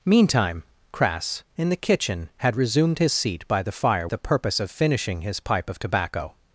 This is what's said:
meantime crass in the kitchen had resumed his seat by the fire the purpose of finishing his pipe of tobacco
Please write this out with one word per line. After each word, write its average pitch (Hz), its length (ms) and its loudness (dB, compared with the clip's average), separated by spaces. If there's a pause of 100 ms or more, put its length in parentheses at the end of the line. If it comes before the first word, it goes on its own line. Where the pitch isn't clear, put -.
meantime 127 580 4 (280)
crass - 520 -2 (140)
in 170 140 0
the 180 60 0
kitchen 92 600 -2
had 123 180 0
resumed 135 440 2
his 160 140 2
seat 90 360 -4
by 98 140 0
the 95 100 -4
fire 95 360 0
the - 100 -4
purpose - 400 -2
of 98 100 -4
finishing 117 540 -2
his 98 160 -6
pipe - 320 -2
of - 80 -8
tobacco 90 580 -4 (200)